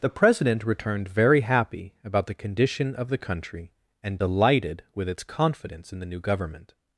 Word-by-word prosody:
The - - +1
President 160 - +4
returned 105 -2 -3
very 115 +10 +5
happy 115 -5 -1
about 100 -2 0
the 105 - -8
condition 130 +7 -1
of 125 0 -6
the 135 -1 -1
country 85 -3 -9 0.3
and 100 -2 -6
delighted 100 +8 +2
with 95 -2 -5
its 90 - -6
confidence 150 - -3
in 95 - -11
the 90 - -10
new 90 0 -9
government. 90 -5 -5
105 Hz, 170 wpm, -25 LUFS, 95-125 Hz, 0.3 s, very